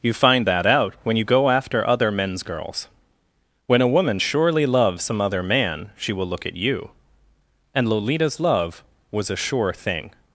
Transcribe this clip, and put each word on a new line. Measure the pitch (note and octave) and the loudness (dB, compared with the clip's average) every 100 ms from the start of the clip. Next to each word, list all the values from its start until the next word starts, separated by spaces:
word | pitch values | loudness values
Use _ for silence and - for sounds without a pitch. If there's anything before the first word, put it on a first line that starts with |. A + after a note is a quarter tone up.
You | A#2+ | -2
find | A2 C3 B2+ G2 | 4 4 6 2
that | F2+ F#2+ | 2 4
out | C#3 G2+ - | 4 2 -4
when | A#2 A2+ | -2 0
you | |
go | G#2+ B2+ C#3 | 2 4 4
after | B2+ - A#2+ G2+ | 2 0 -2 0
other | A#2+ A2 | 0 0
men's | G2+ G2 F2+ | 0 -4 -6
girls. | - D#2+ - - - _ _ _ _ _ _ _ - | -8 -10 -8 -12 -14 _ _ _ _ _ _ _ 0
When | B2 | 2
a | B2+ | 4
woman | D3+ E3+ F#2+ | 2 0 -2
surely | - D3 E3 D#3 C#3+ | -2 0 2 2 2
loves | B2+ A2 F2+ | 2 2 0
some | - G#2+ | -6 -2
other | G2+ F#2+ | -2 -2
man | F2+ B2+ G2+ D#2 G2 - | 0 0 0 -4 -12 -10
she | - | -6
will | F#2+ F#2 | -4 -4
look | F2 - | -6 -8
at | E2 | -6
you. | A2 G#2+ - _ _ _ _ _ _ _ _ | -4 -4 -8 _ _ _ _ _ _ _ _
And | C3+ A#2 | -2 0
Lolita's | G#2+ G#2 D#3 D#3+ - | 0 0 -2 -2 -2
love | E3+ G#2+ E2+ - _ _ _ | 0 0 -2 -8 _ _ _
was | G#2 G2+ | -6 -4
a | F#2+ | -6
sure | - C3+ G2 | -4 -2 -2
thing. | - - E2+ - _ _ | -2 -6 -6 -8 _ _